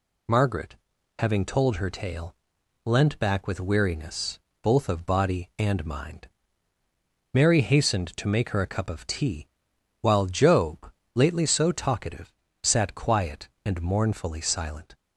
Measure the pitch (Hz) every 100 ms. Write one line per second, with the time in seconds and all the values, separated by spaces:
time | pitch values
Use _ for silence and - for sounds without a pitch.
0 | _ _ - 117 135 80 - - _ _
1 | _ - 117 104 92 139 135 90 95 -
2 | 98 82 87 _ _ _ _ _ - 120
3 | 151 - 104 98 - 92 92 104 98 80
4 | 78 - - - _ _ 104 135 - 87
5 | 85 92 95 92 90 - 104 98 76 73
6 | 73 - - _ _ _ _ _ _ _
7 | _ _ _ 123 156 170 113 143 - 101
8 | 90 - 104 107 117 104 92 - 95 85
9 | - - 139 76 - _ _ _ _ _
10 | 113 104 95 92 147 151 80 - - _
11 | _ 117 151 175 151 - 160 - - 120
12 | - 80 87 _ _ _ - 120 101 -
13 | - 110 82 69 - _ 107 85 85 101
14 | 110 101 87 78 - - 80 73 - -
15 | _